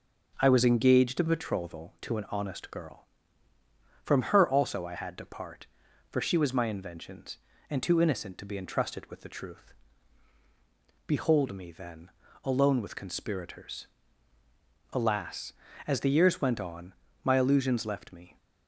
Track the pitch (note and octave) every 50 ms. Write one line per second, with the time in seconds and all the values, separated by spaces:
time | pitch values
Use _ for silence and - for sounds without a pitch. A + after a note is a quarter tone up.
0 | _ _ _ _ _ _ _ - - C3+ B2+ B2 A#2+ B2 A#2+ A#2 B2 B2+ B2+ B2+
1 | C3 B2+ - - E3 D#3+ E3 D#3 - - A#2 F#2 E2+ E2+ - D#2+ E2 F2 _ _
2 | - - A#2 A2 G2+ - G#2+ G2+ G2+ G2+ F#2 - - - - F#2+ E2 D#2+ - -
3 | _ _ _ _ _ _ _ _ _ _ _ _ _ _ _ _ _ _ _ _
4 | _ - D3 C3 A#2+ - - G3+ F3+ - C3+ C#3 C#3 - - G2 F2 F2 F2 -
5 | G2 F2+ F2 - F#2+ _ - - F#2 E2+ F2 - - _ _ _ _ _ _ _
6 | _ _ - C3 - - - E3 D3+ C3 B2 B2+ A#2+ A2+ G#2 G2 F#2 F2+ E2+ E2
7 | - - F#2+ F#2 F#2 - - _ _ _ _ _ _ _ D3+ C3 - - F3 E3
8 | E3+ E3 C3+ - - F#2+ F#2 - G#2+ G2+ G2+ G2 F#2 - - - A#2+ - - F#2+
9 | - _ - - - - - - - F2 E2+ - _ - - - _ _ _ _
10 | _ _ _ _ _ _ _ _ _ _ _ _ _ _ _ _ _ _ _ _
11 | _ - D#3 A2 - - D#3+ D3 C#3 A#2 G2+ F#2+ F2+ F2 E2 - F2+ F2 E2 D#2+
12 | E2+ F2+ _ _ _ - - - - C3+ C3 C3 C#3 C#3+ C#3 B2 G#2 F#2 - -
13 | G#2 F#2 - - - - G2+ F#2 F2 - - - F2+ - - - - _ _ _
14 | _ _ _ _ _ _ _ _ _ _ _ _ _ _ _ _ _ _ - C3
15 | A#2 A2+ G#2 G#2 F2 - - - - - _ _ - - - - - - C#3+ A#2+
16 | - C#3 C#3 D#3 F3+ F#3 E3+ - C#3+ B2+ A#2+ G#2+ G2 F2 E2 E2+ F2 F#2 - _
17 | _ _ _ _ _ C3+ C3 C3 C3 C3 C#3+ C#3 A#2+ C3+ B2 A2+ - A2 G#2 -
18 | - - F2+ E2+ F2 - - _ _ _ _ _ _